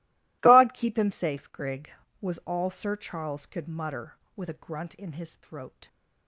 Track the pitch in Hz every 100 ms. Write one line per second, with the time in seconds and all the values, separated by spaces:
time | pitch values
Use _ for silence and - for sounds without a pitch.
0 | _ _ _ _ 247 254 247 - 233 226
1 | 208 - 165 143 - - 139 135 147 -
2 | _ _ 190 175 - 175 180 - 208 208
3 | - 170 156 147 - 180 151 160 156 127
4 | 131 - _ - 170 151 - 151 170 -
5 | 190 147 165 - - 151 131 _ - _
6 | _ _